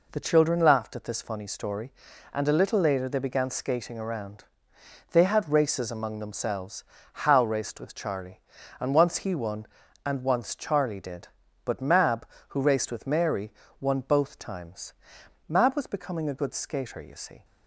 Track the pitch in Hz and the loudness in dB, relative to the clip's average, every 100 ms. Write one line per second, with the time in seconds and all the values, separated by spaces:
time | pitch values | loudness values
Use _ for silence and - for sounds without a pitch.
0 | _ 147 - 165 160 170 165 131 - 117 | _ -8 4 4 6 6 6 6 2 -10
1 | - 113 - 107 104 - 104 101 123 _ | -6 -8 -6 -6 -6 -6 -4 -4 -6 _
2 | - - - - 143 156 196 208 165 135 | -20 -20 -10 -2 0 2 2 2 2 2
3 | 127 135 131 131 131 - - 123 - 117 | 0 -2 -2 -2 -2 -4 -4 -4 -4 -8
4 | 110 113 101 104 - _ _ _ - - | -6 -6 -8 -12 -20 _ _ _ -20 -20
5 | _ 165 185 214 175 151 147 - 113 113 | _ 4 6 2 2 2 2 -2 -4 -4
6 | 110 107 107 101 113 101 92 - _ - | -6 -6 -8 -6 -4 -4 -6 -14 _ -20
7 | - - 151 139 113 110 104 - 123 - | -20 -2 6 6 6 -2 -4 -10 -14 -8
8 | 107 95 90 95 _ - - - 127 143 | -6 -6 -8 -16 _ -20 -20 -6 2 4
9 | 170 - 196 170 113 107 110 _ _ _ | 4 2 -4 -2 -2 -4 -10 _ _ _
10 | 143 139 127 123 113 - - 147 127 101 | -4 -2 0 0 -2 -12 0 0 0 -4
11 | 90 87 - _ _ _ - 117 135 180 | -8 -10 -14 _ _ _ -4 -2 2 4
12 | 156 117 - - _ 139 139 135 - 117 | 4 0 -6 -20 _ 0 2 2 0 -6
13 | - 156 170 110 107 _ - _ 135 135 | -2 0 0 -2 -6 _ -20 _ -2 -2
14 | 123 147 139 - - 92 85 92 - _ | 2 0 0 -8 -10 -10 -10 -16 -18 _
15 | - - - _ - 165 247 277 - 190 | -20 -20 -20 _ -2 2 2 0 -6 -8
16 | - 170 151 135 139 - - 139 123 - | -6 -4 -4 -2 -4 -6 -6 -6 -6 -10
17 | 73 - - - _ _ | -14 -16 -16 -18 _ _